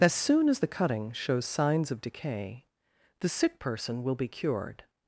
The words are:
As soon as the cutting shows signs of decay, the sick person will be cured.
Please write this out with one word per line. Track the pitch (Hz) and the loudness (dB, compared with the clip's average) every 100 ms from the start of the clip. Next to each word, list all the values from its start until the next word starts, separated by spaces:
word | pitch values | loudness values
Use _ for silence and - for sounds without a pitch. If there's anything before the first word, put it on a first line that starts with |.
As | 175 | 4
soon | - - 302 302 | 2 4 4 6
as | 269 | 2
the | 156 | 0
cutting | - 175 110 107 | 0 0 0 -4
shows | 117 - 123 | -6 0 0
signs | - - 147 160 151 | 0 0 2 2 0
of | 117 | -4
decay, | 117 - 151 107 98 120 _ _ _ _ _ _ | -6 -8 -6 -4 -6 -10 _ _ _ _ _ _
the | 180 | -4
sick | - 330 - | 0 0 0
person | 131 113 - 120 | -4 -4 -4 -4
will | 127 | -2
be | 127 123 | -2 -4
cured. | - 160 110 95 - - _ | -2 -2 -2 -4 -12 -20 _